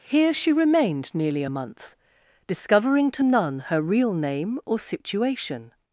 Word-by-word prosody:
Here 310 +4 +3
she 315 +1 +2
remained 305 - +2
nearly 150 -3 -1
a 135 - -5
month, 135 -4 -10 0.5
discovering 260 - +2
to 270 - 0
none 220 - +2
her 160 -2 +1
real 215 +8 +1
name 160 - -3
or 225 -1 -1
situation. 200 - -4
210 Hz, 140 wpm, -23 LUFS, -, 0.5 s, Here